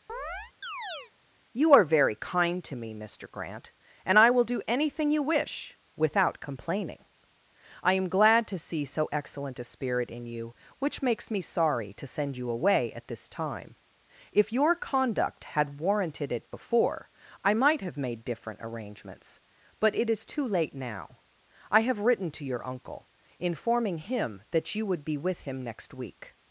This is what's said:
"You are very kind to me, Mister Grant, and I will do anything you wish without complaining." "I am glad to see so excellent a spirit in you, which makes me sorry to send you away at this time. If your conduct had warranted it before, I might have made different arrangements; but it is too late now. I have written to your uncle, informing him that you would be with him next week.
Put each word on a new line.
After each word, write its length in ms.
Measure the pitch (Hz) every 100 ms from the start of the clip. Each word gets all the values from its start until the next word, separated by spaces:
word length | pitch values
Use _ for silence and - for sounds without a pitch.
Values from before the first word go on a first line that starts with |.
| - 508 622 784 960 _ - 1077 831 622 466 _ _ _ _
"You 180 | 226 320
are 120 | 269
very 300 | 156 156 131
kind 480 | 107 - 180 170 180
to 120 | - 127
me, 160 | 113
Mister 340 | 107 104 - -
Grant, 460 | 104 87 110 - _ _ -
and 140 | - 202
I 120 | 233
will 140 | 247
do 180 | 233 240 -
anything 420 | 254 302 - 302
you 120 | 302
wish 560 | 277 320 - - - - _ -
without 460 | 156 202 165 -
complaining." 640 | - 139 - 196 160 - _ _ _ _ _ _ - -
"I 120 | 180
am 160 | 190 185
glad 360 | 190 214 226 220
to 100 | 180
see 260 | - 160
so 240 | 143 - 143
excellent 460 | 147 - - 139 127
a 60 |
spirit 460 | 120 - 127 123 120
in 160 | 117 120
you, 280 | 117 113 - - _
which 240 | 277 -
makes 280 | 254 226 -
me 100 | 208
sorry 540 | - - 160 127 101
to 120 | - 135
send 300 | - 143 127
you 140 | 123
away 420 | 117 175 180 120
at 160 | 117 -
this 220 | 117 -
time. 460 | - 156 110 - - _ _ _ - -
If 220 | - 202
your 240 | 233 302 339
conduct 680 | - 269 262 147 90 _
had 360 | - 151 147 143
warranted 520 | 170 208 175 - 135
it 180 | 120 _
before, 600 | - - 233 151 - - _ - -
I 120 | 196
might 260 | 214 269 302
have 160 | 190 139
made 300 | 131 113 127
different 340 | 117 - 101
arrangements; 800 | 117 113 104 104 98 - - - _ _ _ _
but 160 | 214 214
it 140 | 226
is 160 | 220 -
too 200 | - 262
late 280 | 190 156
now. 420 | 139 123 104 78 - _ _ _ _ -
I 100 | 220
have 200 | 226 214
written 300 | 214 247 180
to 140 | -
your 220 | 139 123 127
uncle, 400 | 127 - - _ _ _ _
informing 600 | 175 170 226 240 226 165
him 440 | 151 247 131 98 _
that 240 | 165 -
you 100 | 208
would 200 | 214 175
be 120 | 143 147
with 260 | 170 180
him 200 | 147 131
next 320 | 123 - -
week. 400 | 131 110 _ - _ _